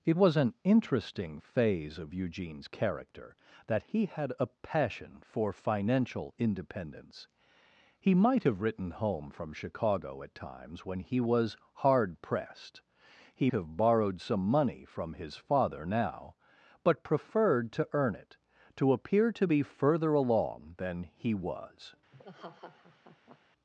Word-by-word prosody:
It 165 Hz, 0 st, +3 dB
was 190 Hz, -4 st, +7 dB
an 135 Hz, -8 st, +3 dB
interesting 135 Hz, -, +2 dB
phase 90 Hz, -10 st, 0 dB
of 80 Hz, -1 st, -11 dB
Eugene's 85 Hz, -5 st, -7 dB
character -, -, -6 dB, 0.3 s
that -, -, 0 dB
he 215 Hz, -1 st, 0 dB
had 145 Hz, -6 st, -5 dB
a -, -, +1 dB
passion -, -, -3 dB
for 105 Hz, -3 st, -3 dB
financial 110 Hz, +5 st, -1 dB
independence. 95 Hz, -, -5 dB, 0.7 s
He 190 Hz, -1 st, +4 dB
might 235 Hz, +6 st, +6 dB
have 125 Hz, -11 st, +1 dB
written 100 Hz, -5 st, -3 dB
home 90 Hz, -6 st, -3 dB
from 75 Hz, +1 st, -11 dB
Chicago 70 Hz, -2 st, -3 dB
at -, -, -17 dB
times 65 Hz, +8 st, -14 dB
when 95 Hz, -2 st, -6 dB
he 125 Hz, +6 st, -1 dB
was 115 Hz, -2 st, +2 dB, 0.2 s
hard 125 Hz, -, +3 dB
pressed; -, -, -7 dB, 0.5 s
he 130 Hz, -3 st, +2 dB
have 85 Hz, -9 st, -4 dB
borrowed 110 Hz, -5 st, +3 dB
some 95 Hz, -, -1 dB
money 95 Hz, -, +2 dB
from 80 Hz, -, -8 dB
his 80 Hz, -4 st, -11 dB
father 75 Hz, -, 0 dB
now, 110 Hz, +6 st, -3 dB, 0.5 s
but -, -, +3 dB
preferred 150 Hz, -, +2 dB
to 155 Hz, -, -2 dB
earn 135 Hz, -9 st, +2 dB
it -, -, -21 dB, 0.4 s
to 135 Hz, -1 st, +4 dB
appear 205 Hz, -, +3 dB
to 195 Hz, -, +1 dB
be 150 Hz, -6 st, +4 dB
further 155 Hz, +3 st, +2 dB
along 115 Hz, -, +1 dB
than 90 Hz, -1 st, -6 dB
he 115 Hz, -3 st, -3 dB
was. 90 Hz, -3 st, -8 dB
110 Hz, 135 wpm, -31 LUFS, 90-140 Hz, 0.7 s, was